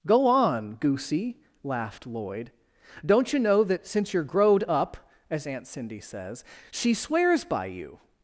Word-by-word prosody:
"Go 235 +6 +5
on, 170 - +2
goosey," 150 - -2 0.3
laughed 125 -3 -7
Lloyd. 115 +1 -9 0.5
"Don't 235 - +4
you 285 - +2
know 210 -2 +5
that 190 -4 -2
since 210 -2 -3
you're 175 -3 +1
'growed 200 +7 +4
up,' - - -1 0.3
as 155 -2 -5
Aunt 135 -3 -8
Cindy 110 -5 -11
says, 100 +7 -12 0.3
she 235 -1 +1
swears 335 - +2
by 95 - -4
you? 90 -1 -12
165 Hz, 155 wpm, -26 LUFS, -, 0.5 s, Go